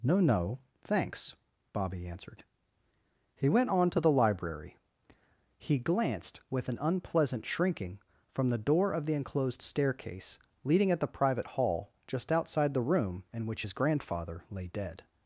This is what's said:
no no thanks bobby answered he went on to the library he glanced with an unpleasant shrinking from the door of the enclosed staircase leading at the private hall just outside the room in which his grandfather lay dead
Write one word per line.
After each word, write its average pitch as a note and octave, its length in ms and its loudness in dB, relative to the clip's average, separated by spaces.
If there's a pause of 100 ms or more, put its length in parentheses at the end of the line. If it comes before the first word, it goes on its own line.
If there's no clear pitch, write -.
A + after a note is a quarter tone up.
no D#3+ 160 2
no A2+ 400 2 (220)
thanks - 540 -4 (380)
bobby F2+ 340 -4
answered - 360 -12 (920)
he C3+ 140 0
went A#3 200 4
on F3+ 220 4
to - 100 0
the D#3+ 100 6
library F2+ 680 2 (800)
he C#3+ 220 0
glanced D#3 720 -2
with C3 200 -2
an A#2 120 -4
unpleasant D#3 640 0
shrinking G2+ 540 -2 (300)
from C3 200 0
the A#2+ 80 2
door D#3+ 360 2
of D#3+ 120 -2
the D#3 80 0
enclosed C3+ 480 -2
staircase - 760 -4 (240)
leading F#3+ 280 4
at E3+ 100 2
the C#3+ 60 0
private C3+ 400 0
hall G2 440 0 (160)
just - 240 -4
outside D3+ 420 0
the C3+ 80 2
room A2+ 520 0
in A2+ 120 -4
which A2 200 -4
his G2+ 100 -6
grandfather E2+ 800 -2
lay F#2+ 160 -6
dead F2+ 360 -6 (220)